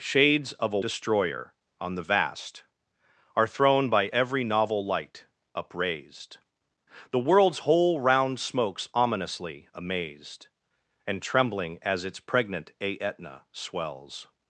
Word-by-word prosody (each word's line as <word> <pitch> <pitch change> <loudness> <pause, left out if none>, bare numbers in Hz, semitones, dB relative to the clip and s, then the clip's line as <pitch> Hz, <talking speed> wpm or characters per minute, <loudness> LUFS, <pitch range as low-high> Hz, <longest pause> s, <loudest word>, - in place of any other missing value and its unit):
Shades 145 -1 +4
of 110 -2 -3
a 100 - +1
Destroyer 110 -1 -2 0.3
on 90 0 -6
the 90 - -6
vast - - -1 0.7
Are 110 0 +4
thrown 135 0 +4
by 100 - +4
every 130 +1 +1
novel 110 -2 +1
light 95 - -5 0.3
upraised. - - -6 0.7
The 125 - 0
world's 180 +6 +5
whole 170 +1 +4
round 130 0 +3
smokes - - -2
ominously, 115 -7 -2
amazed 85 -5 -7 0.6
And 95 -3 -4
trembling 100 -10 0
as 95 -1 -2
its 95 - -9
pregnant 100 -10 -2
AEtna 100 -1 -6
swells. 65 0 -9
110 Hz, 115 wpm, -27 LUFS, 95-130 Hz, 0.7 s, world's